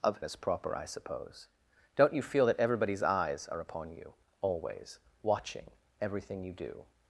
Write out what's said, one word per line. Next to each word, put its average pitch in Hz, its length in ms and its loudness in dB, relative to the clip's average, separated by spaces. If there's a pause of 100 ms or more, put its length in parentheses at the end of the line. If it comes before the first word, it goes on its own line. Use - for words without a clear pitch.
"Of 104 200 2
is 78 100 -8
proper, - 400 -2
I 73 120 -8
suppose. - 640 -10 (480)
Don't 147 180 6
you 143 80 0
feel 135 240 4
that 113 120 4
everybody's 107 440 2
eyes 82 460 2
are 85 120 -6
upon 82 300 -8
you, 82 240 -14 (260)
always, 80 600 -4 (220)
watching - 480 0 (300)
everything 98 420 -4
you 92 120 -8
do?" 80 320 -10 (240)